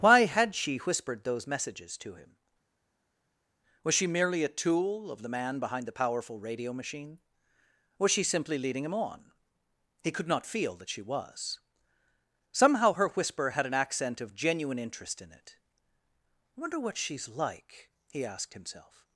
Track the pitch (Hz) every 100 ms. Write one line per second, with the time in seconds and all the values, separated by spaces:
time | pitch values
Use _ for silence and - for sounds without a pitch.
0 | 202 247 208 202 226 - - 127 - 170
1 | - 117 123 120 139 143 - 92 85 -
2 | 110 87 73 _ _ _ _ _ _ _
3 | _ _ _ _ _ _ _ _ 160 -
4 | 180 170 180 175 147 - 170 170 190 208
5 | 202 117 117 123 127 135 120 127 117 -
6 | 127 120 - 110 107 117 120 127 127 147
7 | 147 160 _ _ _ _ _ _ _ _
8 | 190 208 185 175 147 147 131 131 151 202
9 | 151 - - _ _ _ _ _ _ _
10 | 165 - 165 143 - 226 139 90 92 -
11 | 101 135 92 - - - _ _ _ _
12 | _ _ _ _ _ - 277 262 220 175
13 | 196 - - - 135 135 131 131 135 -
14 | 131 117 113 101 160 165 143 123 117 -
15 | - - 87 69 - - _ _ _ _
16 | _ _ _ _ _ - 320 320 233 -
17 | - 143 - 117 143 85 _ - - _
18 | _ 147 120 95 - 101 87 - - -
19 | _